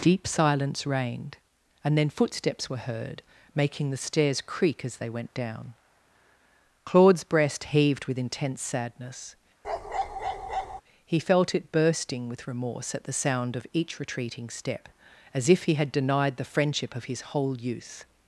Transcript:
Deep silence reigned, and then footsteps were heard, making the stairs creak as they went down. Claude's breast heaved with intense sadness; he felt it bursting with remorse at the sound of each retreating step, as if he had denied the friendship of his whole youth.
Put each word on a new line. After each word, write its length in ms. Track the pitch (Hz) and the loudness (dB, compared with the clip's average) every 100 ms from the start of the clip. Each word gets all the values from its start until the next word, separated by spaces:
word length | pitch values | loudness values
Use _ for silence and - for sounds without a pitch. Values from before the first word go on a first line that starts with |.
Deep 240 | 165 190 | 6 4
silence 600 | - - 156 143 139 143 143 | 0 2 4 4 0 -4 -2
reigned, 500 | 135 123 120 143 - _ _ _ _ | -2 -2 -6 -10 -14 _ _ _ _
and 120 | 147 | 2
then 140 | 151 151 | 4 2
footsteps 580 | - 240 - 151 - - | 2 0 2 -4 -4 -8
were 220 | 123 - | -6 -6
heard, 320 | 113 120 - _ - _ | -8 -8 -12 _ -20 _
making 380 | 151 143 - 147 | 0 0 0 -4
the 60 | 135 | -4
stairs 440 | - 160 147 135 | -2 2 2 0
creak 420 | - - 175 - | -6 0 0 0
as 140 | 127 - | -8 -8
they 140 | 117 | -8
went 200 | 117 117 | -8 -8
down. 400 | - 117 110 120 117 _ _ _ _ _ _ _ _ _ _ | -6 -6 -8 -14 -18 _ _ _ _ _ _ _ _ _ _
Claude's 380 | - 180 190 175 | 4 8 10 8
breast 420 | - 160 147 - | 2 2 2 -2
heaved 400 | - 151 147 139 | 2 4 4 2
with 120 | - 127 | -4 -4
intense 460 | 123 - 143 127 | -4 -4 -4 -4
sadness; 720 | - 131 120 - 123 - - - _ _ - - - - 784 784 762 762 762 762 - - _ _ | -6 -4 -6 -10 -16 -14 -18 -20 _ _ -8 -8 -6 -6 -6 -6 -6 -8 -6 -6 -6 -14 _ _
he 140 | _ 160 | _ -2
felt 380 | - 185 180 - | 4 4 4 -2
it 160 | - | 0
bursting 580 | 160 160 160 - 123 120 | 2 2 2 -4 -6 -6
with 160 | 120 - | -8 -8
remorse 480 | 123 123 117 - | -6 -6 -6 -8
at 120 | 127 - | -8 -6
the 80 | |
sound 420 | 131 147 127 123 123 | -2 0 0 -2 -4
of 100 | - | -2
each 260 | 165 165 - | -2 -2 -6
retreating 480 | - - 120 - 117 | -8 -6 -6 -8 -10
step, 420 | - - 110 - _ - - - | -6 -6 -6 -10 _ -20 -20 -6
as 160 | 139 123 | 0 6
if 140 | 180 | 6
he 100 | - | 6
had 180 | 151 147 | 0 2
denied 460 | 147 131 139 139 131 | 2 2 2 2 -2
the 60 | |
friendship 520 | 131 - 147 143 127 123 | -2 0 0 0 -6 -8
of 100 | - | -6
his 160 | 123 | -8
whole 360 | - 147 135 127 | -4 -2 -2 -2
youth. 480 | 123 113 - - - _ | -6 -6 -10 -18 -20 _